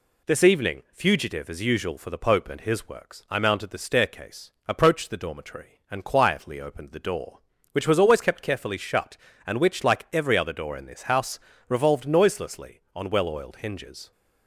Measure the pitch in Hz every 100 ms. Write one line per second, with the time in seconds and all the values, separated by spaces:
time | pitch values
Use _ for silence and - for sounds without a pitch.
0 | _ _ - 156 185 185 104 69 _ -
1 | 175 202 107 82 71 82 113 117 92 73
2 | - 82 117 101 - 71 107 113 - 67
3 | - - _ 104 107 104 101 - - 127
4 | 107 - 58 - - _ - 104 160 156
5 | - 107 87 71 - 78 - _ _ 98
6 | - 135 117 73 - 73 71 - 71 76
7 | - 85 64 _ _ _ _ 143 143 160
8 | 208 233 - - - 135 113 95 - 113
9 | - - - _ - 110 113 - 127 110
10 | - 160 147 101 78 82 78 69 67 -
11 | - 127 127 - _ _ _ 123 151 147
12 | 135 165 202 - 87 - 67 _ _ 90
13 | 98 101 87 76 64 - 110 98 67 69
14 | - _ _ _